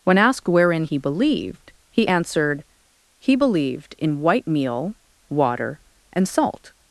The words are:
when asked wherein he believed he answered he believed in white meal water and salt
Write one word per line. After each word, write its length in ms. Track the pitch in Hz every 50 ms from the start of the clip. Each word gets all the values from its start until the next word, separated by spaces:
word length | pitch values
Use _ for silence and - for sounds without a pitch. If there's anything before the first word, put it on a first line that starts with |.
| _
when 140 | 185 185
asked 300 | 190 214 247 262 - _
wherein 380 | - 175 175 175 175 170 160 160
he 140 | 151 151
believed 760 | 139 - 143 143 175 262 311 262 - 98 92 - - _ - _ _ _ _
he 180 | _ - 226
answered 580 | 185 185 175 170 - - 165 151 147 143 143 - _ _ _ _ _ _ _ _ _ _ _
he 160 | - - 269
believed 600 | 254 285 262 208 165 143 131 127 143 - _ - _
in 220 | - 156 147 143
white 260 | 151 165 190 254 -
meal 480 | - 156 147 135 127 120 120 151 196 220 _ _ _ _ _ _ _
water 520 | 143 147 139 120 120 123 117 113 147 - _ _ _ _ _ _
and 160 | - 180 190 -
salt 440 | - - 294 - - - _ - _ _ _ _